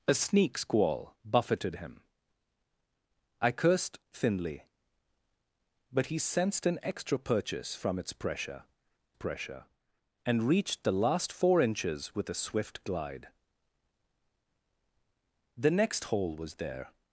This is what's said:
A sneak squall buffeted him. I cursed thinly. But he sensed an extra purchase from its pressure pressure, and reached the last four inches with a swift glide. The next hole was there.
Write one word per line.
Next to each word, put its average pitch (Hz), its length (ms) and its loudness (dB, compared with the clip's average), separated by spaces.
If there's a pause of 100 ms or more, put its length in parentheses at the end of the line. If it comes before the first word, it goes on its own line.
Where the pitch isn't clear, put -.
A 143 80 6
sneak - 420 4
squall 80 640 2
buffeted 107 520 0
him. 76 260 -12 (1400)
I 120 120 4
cursed - 480 0 (120)
thinly. 90 540 -2 (1300)
But 131 140 2
he 160 100 -6
sensed - 480 -2
an 175 160 2
extra - 380 -4
purchase 95 560 -2
from 92 240 -2
its - 120 -8
pressure - 520 -6 (480)
pressure, 69 540 -8 (600)
and 117 220 2
reached - 360 0
the 104 80 4
last 117 400 0
four 180 280 4
inches 95 560 -2
with 101 140 -2
a 87 40 -4
swift - 500 -4
glide. 73 440 -6 (2250)
The 131 120 4
next 208 360 0
hole 92 300 -2
was 78 200 -10
there. 65 380 -8 (200)